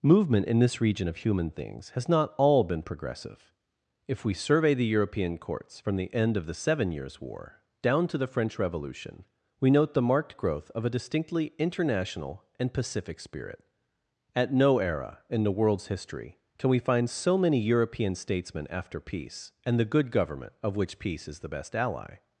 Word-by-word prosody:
Movement 155 - +6
in 115 - +3
this 120 0 +4
region 105 -5 +2
of 85 0 -5
human 85 -4 0
things - - -12
has 125 +3 -5
not 155 -4 +4
all 140 0 +7
been 85 -2 -4
progressive. - - -11 0.5
If - - -5
we 105 - +1
survey 150 - +4
the 125 -3 +1
European 100 -5 0
courts - - -9
from 105 - -2
the 95 -1 -4
end 115 -2 +2
of 90 -6 -3
the 85 - -7
Seven 130 - +1
Years' 70 -4 -10
War - - -13 0.2
down 145 +8 +4
to 165 -2 -3
the 135 - 0
French 120 -4 -2
Revolution, 75 -7 -6 0.3
we 130 - +5
note 145 +2 +6
the 140 - +3
marked 130 +5 +1
growth 75 0 -3
of 115 +1 -5
a 120 +1 -1
distinctly 155 +5 -2
international 160 - -2
and 125 0 -2
pacific 130 -3 -5
spirit. - - -12 0.7
At 125 +2 +2
no 135 -1 +6
era 75 -8 -3
in 115 -2 +1
the 105 - +2
world's 105 -1 +2
history - - -9 0.2
can 130 - +2
we 125 - +5
find 120 -1 +2
so 180 +10 +1
many 170 -8 +4
European 115 -3 +1
statesmen 90 -4 -5
after - - -7
peace - - -10
and 120 -1 +1
the 110 -2 0
good 150 -4 +4
government 70 - -2
of 105 -2 -2
which 100 -2 -2
peace 95 -7 -6
is - - -12
the - - -10
best - - -9
ally. - - -3
115 Hz, 190 wpm, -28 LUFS, 95-135 Hz, 0.7 s, all